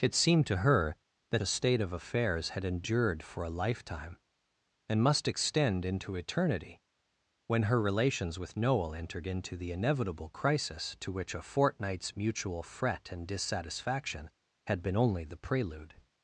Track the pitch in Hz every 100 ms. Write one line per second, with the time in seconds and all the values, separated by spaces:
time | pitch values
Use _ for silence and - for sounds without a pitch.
0 | 131 - - 170 - 92 117 120 78 -
1 | _ _ _ 113 98 - 127 123 95 87
2 | - 120 113 82 - 98 92 90 92 113
3 | 113 80 - - 85 85 101 120 - 82
4 | 82 85 _ _ _ _ _ _ - 110
5 | 127 147 - - - 151 139 92 92 92
6 | - 92 - - 180 101 - - _ _
7 | _ _ _ _ - 117 104 120 101 101
8 | 131 - 87 85 87 110 117 120 80 78
9 | 85 90 90 92 - 90 87 87 117 143
10 | 98 80 78 - 139 151 - 78 - -
11 | - 92 90 85 - 139 139 - 98 95
12 | - - 107 110 101 85 - - 127 95
13 | - 87 85 98 - 98 82 - - 135
14 | - - 76 _ _ _ - 98 95 98
15 | 123 90 76 - - 131 101 76 78 -
16 | _ _